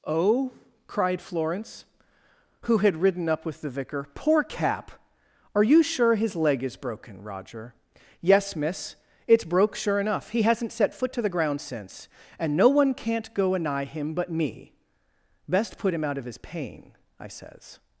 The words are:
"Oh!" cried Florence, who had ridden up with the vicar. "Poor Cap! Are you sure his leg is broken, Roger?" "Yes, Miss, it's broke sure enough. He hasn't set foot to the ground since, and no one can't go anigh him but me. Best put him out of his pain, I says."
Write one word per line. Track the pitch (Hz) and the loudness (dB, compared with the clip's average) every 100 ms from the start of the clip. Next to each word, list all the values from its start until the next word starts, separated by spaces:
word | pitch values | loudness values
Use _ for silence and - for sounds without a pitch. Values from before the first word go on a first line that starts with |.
"Oh!" | - 160 190 247 262 - _ _ - | -2 0 2 2 0 -8 _ _ -8
cried | - 180 180 | -2 0 -2
Florence, | - 170 160 185 220 - - _ _ _ _ _ _ _ | -4 -4 -2 -4 -8 -18 -20 _ _ _ _ _ _ _
who | - 220 | 0 4
had | 202 160 | 4 4
ridden | 190 175 165 | 2 2 -2
up | 156 | -2
with | 165 143 | -2 -6
the | 147 | -6
vicar. | 127 131 143 143 | -6 -6 -6 -8
"Poor | - 302 311 | -4 2 2
Cap! | 294 - 151 101 - - _ _ _ _ _ | 2 -2 -2 -2 -8 -20 _ _ _ _ _
Are | 208 | 0
you | 214 320 | 6 6
sure | 302 - 233 | 6 2 2
his | 220 214 | 2 0
leg | 170 156 139 | 2 2 2
is | 127 | -2
broken, | - 131 113 - 98 | -4 -8 -8 -12 -14
Roger?" | 104 98 - 113 117 _ _ _ - _ | -10 -10 -10 -12 -14 _ _ _ -20 _
"Yes, | 170 202 196 | 4 4 4
Miss, | 156 147 185 - - _ _ - | -4 -4 -6 -12 -16 _ _ 4
it's | 226 | 4
broke | 170 175 208 | 4 2 2
sure | - 214 202 | 0 -2 0
enough. | 202 180 - | 0 -4 -2
He | 233 | 0
hasn't | 214 233 233 | 2 2 -2
set | - 214 | 0 0
foot | - 247 | 0 -4
to | 247 | -2
the | 208 | -2
ground | 175 156 143 | 0 0 -2
since, | - 120 98 - - - - - | -6 -12 -12 -18 -20 -20 -20 -6
and | 156 | -2
no | 147 233 | 4 6
one | 285 277 | 6 2
can't | 254 226 226 - | 0 -4 -4 -4
go | - 190 | -2 0
anigh | 185 160 139 | 0 -2 -2
him | 139 156 147 | -4 -4 -4
but | 160 175 | -4 -4
me. | 165 147 107 98 _ _ _ _ _ _ _ - | -2 -2 -4 -18 _ _ _ _ _ _ _ -2
Best | 180 226 - | -2 -2 -2
put | 196 | -2
him | 165 | 0
out | 151 139 | -2 -4
of | |
his | 120 110 | -8 -12
pain, | - 170 120 - - 110 _ _ | -10 -8 -8 -10 -20 _ _ _
I | 104 | -16
says." | - - - - - _ _ | -14 -18 -20 -20 -20 _ _